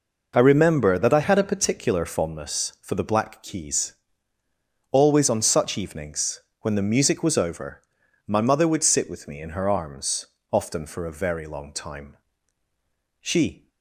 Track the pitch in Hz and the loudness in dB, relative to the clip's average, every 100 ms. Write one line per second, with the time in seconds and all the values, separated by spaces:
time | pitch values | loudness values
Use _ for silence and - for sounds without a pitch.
0 | _ _ _ 123 131 143 165 156 104 90 | _ _ _ 6 6 8 6 4 2 4
1 | 117 151 147 196 196 190 - 190 - 92 | 4 4 4 2 2 -2 -2 -2 -2 -2
2 | 82 - 80 80 73 - - _ - 95 | -2 -4 -4 -6 -8 -6 -8 _ -6 -6
3 | 92 110 - - - 92 73 - - _ | 0 -2 -2 -12 -12 -12 -6 -6 -6 _
4 | _ _ _ _ _ _ _ _ _ 135 | _ _ _ _ _ _ _ _ _ 4
5 | 147 147 135 113 107 156 - - 90 - | 6 4 2 0 2 0 0 -6 -8 -10
6 | 73 73 - - _ _ 110 104 101 117 | -10 -6 -8 -8 _ _ -2 -2 0 0
7 | 139 165 165 139 85 80 69 - _ _ | 0 0 0 0 -2 -6 -14 -14 _ _
8 | _ _ - 104 117 139 165 160 - 135 | _ _ -2 0 2 2 2 2 2 0
9 | 98 87 - 73 80 87 95 98 78 69 | -2 -10 -12 -12 -10 -4 -2 -2 -4 -10
10 | - - - _ _ 104 - 85 78 - | -8 -8 -10 _ _ -2 -2 -10 -10 -8
11 | 82 78 92 82 78 73 71 - 80 71 | -10 -4 -4 -4 -8 -12 -10 -12 -12 -14
12 | 71 _ _ _ _ _ _ _ _ _ | -16 _ _ _ _ _ _ _ _ _
13 | _ _ - 180 113 - _ _ | _ _ -2 0 0 -4 _ _